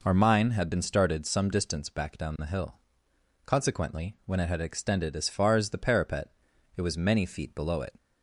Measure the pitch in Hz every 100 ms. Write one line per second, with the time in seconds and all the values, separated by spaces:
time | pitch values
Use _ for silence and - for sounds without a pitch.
0 | 98 92 107 107 113 107 85 90 - 104
1 | 90 80 76 98 98 101 - 76 73 -
2 | 76 - 80 78 78 95 80 - _ _
3 | _ _ _ _ - 139 143 - 76 78
4 | 90 - - 92 87 85 82 - - 98
5 | 80 76 - - 101 110 104 - - 113
6 | 80 73 - _ _ _ _ - 87 80
7 | 90 110 90 - 73 - 76 82 - _
8 | _ _